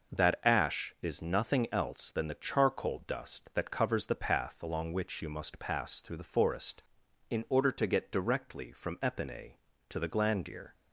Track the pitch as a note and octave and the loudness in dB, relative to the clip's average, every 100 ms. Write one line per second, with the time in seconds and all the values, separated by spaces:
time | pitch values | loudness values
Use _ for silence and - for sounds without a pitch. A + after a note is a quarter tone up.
0 | _ F2+ F2+ - A#2 A2+ D2+ - - _ | _ 4 4 6 4 6 4 0 -8 _
1 | E2+ D2 E2+ F#2+ - C3+ A#2 G#2 D2 - | -4 -4 0 0 2 0 2 0 -2 -4
2 | - - D#2 C#2+ - - C3+ - D#2 C#2 | -6 -4 -4 -4 -2 4 4 2 -4 -4
3 | - B1 A#1+ - - - - - A2+ A2+ | -6 -6 -6 -12 -4 -4 -4 -2 2 2
4 | - A#2 - D2+ B1 - E2 E2 D#2+ F2+ | 0 -4 0 0 0 -8 -4 -2 0 -2
5 | F2+ - D#2 D2+ - - - D2+ - - | -4 -6 -6 -6 -8 -8 -4 -4 -2 -6
6 | - E2 E2+ - G2 B1+ - - _ _ | -6 -10 -2 2 2 2 -8 -10 _ _
7 | _ _ _ A2+ A2+ C3+ C3+ - G2+ F#2+ | _ _ _ -6 2 2 2 0 0 0
8 | - G2+ F#2+ C3+ - - B1+ C2+ F2+ E2+ | 0 -2 0 -2 -4 -12 -12 -6 -6 -2
9 | C3 - C#2+ A1+ A1 - _ _ _ F#2+ | -2 -2 -6 -8 -14 -20 _ _ _ -4
10 | E2 G#2+ G#2+ G#2 E2 F#2+ E2 _ _ | -2 2 2 2 -2 -10 -14 _ _